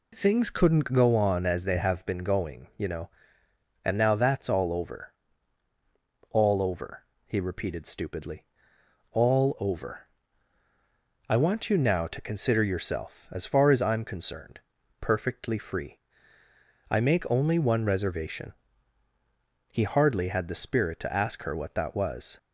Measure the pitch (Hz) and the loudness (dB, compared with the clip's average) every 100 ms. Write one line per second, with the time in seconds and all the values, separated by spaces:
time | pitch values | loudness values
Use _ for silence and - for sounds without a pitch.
0 | _ - 202 226 233 - 170 160 143 127 | _ 0 2 4 0 4 4 4 4 4
1 | 123 117 101 90 90 87 95 90 95 90 | 6 4 2 2 0 0 0 0 0 0
2 | - 90 90 98 80 64 64 - 98 82 | -4 -4 0 0 0 -8 -18 -8 -6 -4
3 | 82 _ _ _ _ _ _ _ - 98 | -8 _ _ _ _ _ _ _ -4 2
4 | 110 107 123 135 - 95 87 85 82 - | 2 4 2 0 0 0 2 -2 -4 -10
5 | - _ _ _ _ _ _ _ _ _ | -14 _ _ _ _ _ _ _ _ _
6 | _ _ _ 113 107 101 95 90 - - | _ _ _ 2 4 2 0 -4 -10 -12
7 | _ _ _ 107 90 - 101 82 - - | _ _ _ -4 -2 -4 -6 -6 -8 -8
8 | 82 80 76 78 _ _ _ _ _ _ | -6 -6 -8 -12 _ _ _ _ _ _
9 | _ 113 120 131 135 - 101 87 62 - | _ 2 2 4 2 0 -4 -4 -8 -14
10 | _ _ _ _ _ _ _ _ _ _ | _ _ _ _ _ _ _ _ _ _
11 | _ _ - 113 160 220 - 196 127 90 | _ _ 0 2 2 0 0 2 4 2
12 | 82 - - 104 - 113 107 90 - 58 | -2 -8 -8 -4 0 2 2 0 -4 -6
13 | - - - 92 - 139 143 131 101 113 | -8 -18 -12 -8 0 4 6 4 2 -2
14 | 110 92 - 80 - - _ _ _ _ | -4 -8 -8 -10 -14 -20 _ _ _ _
15 | - 110 - - - 110 - 92 71 - | -2 0 -2 -6 -6 -6 -4 -6 -6 -16
16 | _ _ _ _ _ _ _ _ _ 110 | _ _ _ _ _ _ _ _ _ 0
17 | 127 170 - 123 151 170 135 113 107 95 | 2 0 0 0 2 2 2 2 2 0
18 | 101 85 80 - - - _ _ _ _ | 0 -4 -8 -8 -12 -16 _ _ _ _
19 | _ _ _ _ _ _ _ - 104 143 | _ _ _ _ _ _ _ -2 0 2
20 | 151 107 90 92 87 87 - 127 90 80 | 2 2 -2 -4 -4 -6 -2 0 0 -4
21 | - 95 110 - - 78 73 - 78 101 | -4 -2 -4 -4 -6 -6 -4 -4 -4 -2
22 | 92 62 - - _ | -4 -4 -12 -14 _